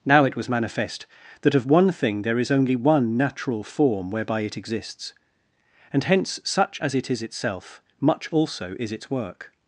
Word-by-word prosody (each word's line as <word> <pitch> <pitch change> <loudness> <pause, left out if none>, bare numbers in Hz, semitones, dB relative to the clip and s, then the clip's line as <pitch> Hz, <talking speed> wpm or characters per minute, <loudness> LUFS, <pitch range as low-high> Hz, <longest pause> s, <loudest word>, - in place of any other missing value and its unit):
Now 145 +1 +8
it 130 - -1
was 115 -1 -6
manifest 120 -3 -3 0.4
that 145 -1 +4
of 140 - +3
one 175 +7 +6
thing 105 -11 -2
there 115 +2 0
is 125 +3 -1
only 135 -2 +4
one 125 -3 +3
natural 130 -4 -1
form 100 -7 0
whereby 110 0 -2
it 105 +1 -5
exists; 110 -1 -7 0.8
and 140 - +2
hence 190 +5 +2
such 195 +1 0
as 145 -4 -2
it 130 +1 -2
is 125 -3 -1
itself, 115 -3 -7 0.2
much - - +1
also 155 - -1
is 115 -3 -5
its 110 - -10
work. 120 -9 -6
125 Hz, 180 wpm, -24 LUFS, 110-140 Hz, 0.8 s, Now